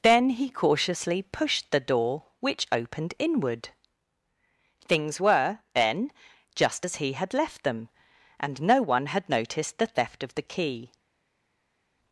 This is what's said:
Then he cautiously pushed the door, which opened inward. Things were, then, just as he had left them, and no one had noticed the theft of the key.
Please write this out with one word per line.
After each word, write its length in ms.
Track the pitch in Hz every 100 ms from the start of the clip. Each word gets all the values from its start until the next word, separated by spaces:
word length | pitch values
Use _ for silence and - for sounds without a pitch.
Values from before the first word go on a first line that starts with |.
Then 280 | 226 233 254
he 180 | 233 269
cautiously 720 | - 156 147 - 175 - 180
pushed 480 | - - 302 - -
the 100 | 147
door, 440 | 127 123 117 147 _ _
which 280 | 269 - -
opened 420 | 117 117 - 165 -
inward. 500 | 320 302 135 117 - _ _ _ _ _ _ _ _ _ _ _
Things 380 | - 160 151 147
were, 380 | 196 170 131 220 _
then, 360 | 127 110 147 277 _ - _ _
just 320 | - 131 -
as 120 | 180 -
he 160 | 139
had 220 | 135 185
left 300 | 254 311 -
them, 240 | 143 113 113 _ _ _ _ _
and 220 | 147 135
no 200 | 165 269
one 260 | 185 123 143
had 220 | 180 -
noticed 500 | 123 113 - 156 -
the 80 | 226
theft 360 | - 117 -
of 120 | 131 -
the 100 | -
key. 460 | - 160 120 123 _ _ _ _ _ _ _ _ _ _ _ _